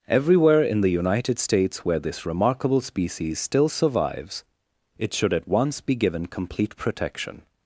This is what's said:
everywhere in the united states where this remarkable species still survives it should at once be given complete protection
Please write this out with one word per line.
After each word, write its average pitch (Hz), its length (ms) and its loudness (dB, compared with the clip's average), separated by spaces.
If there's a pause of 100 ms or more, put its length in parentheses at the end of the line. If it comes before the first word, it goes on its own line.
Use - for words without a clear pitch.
everywhere 156 560 4
in 107 180 0
the 98 80 4
united 92 500 0
states - 460 0
where 85 140 2
this 76 260 -8
remarkable 127 560 0
species 82 580 -4
still 143 300 0
survives 78 720 -2 (540)
it 107 160 -4
should 95 200 0
at 82 140 -2
once 127 340 -2
be 135 140 0
given 85 300 -2
complete 98 500 -4
protection - 680 -6 (220)